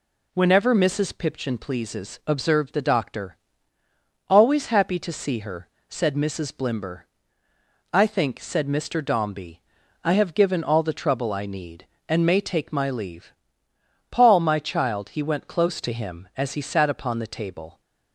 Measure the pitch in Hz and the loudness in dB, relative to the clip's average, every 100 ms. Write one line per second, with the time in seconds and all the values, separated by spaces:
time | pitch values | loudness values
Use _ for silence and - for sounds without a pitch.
0 | _ _ _ - 180 190 226 226 185 - | _ _ _ 0 6 6 6 4 2 0
1 | 196 - 165 - - 123 - 127 113 110 | -4 -2 -6 -4 -6 -6 -4 -6 -4 -8
2 | 98 - - 143 - 151 143 151 131 120 | -10 -10 -4 -2 2 2 0 -2 2 0
3 | 107 107 95 _ _ _ _ _ _ _ | 0 -10 -10 _ _ _ _ _ _ _
4 | _ _ _ 196 240 294 - 220 190 180 | _ _ _ 6 6 2 2 0 2 -2
5 | - - - 120 101 90 - _ _ - | -6 -8 -4 -4 -6 -10 -12 _ _ -2
6 | 156 139 151 - 147 - 127 113 95 90 | -2 0 -2 -2 -8 -4 -4 -4 -6 -12
7 | _ _ _ _ _ _ _ _ _ 175 | _ _ _ _ _ _ _ _ _ 0
8 | 214 - 143 - - 165 139 143 - 165 | 2 0 -2 -4 -4 -4 0 -2 -2 -6
9 | 143 120 107 95 87 82 _ _ _ _ | -2 -2 -2 -4 -12 -16 _ _ _ _
10 | 165 190 190 160 196 180 156 156 160 - | 0 2 2 2 2 2 2 2 2 -2
11 | 160 123 117 98 104 98 87 85 - _ | -2 0 -2 -2 -4 -8 -10 -14 -20 _
12 | - 165 165 190 196 170 - 147 139 127 | -2 2 2 2 0 -4 -2 -4 -4 -4
13 | 95 82 - _ _ _ _ _ _ _ | -6 -10 -18 _ _ _ _ _ _ _
14 | _ - 240 190 165 151 - 175 127 104 | _ 6 6 8 4 0 -2 -2 0 -2
15 | 104 - 147 147 - - 170 - - 117 | -6 -6 -4 -4 -4 0 0 -2 -6 -4
16 | 101 85 95 - 139 147 - 165 151 135 | -6 -8 -12 -6 -4 -4 -2 0 2 0
17 | 127 117 110 - 101 90 80 _ _ _ | -4 -4 -6 -8 -8 -10 -16 _ _ _
18 | _ | _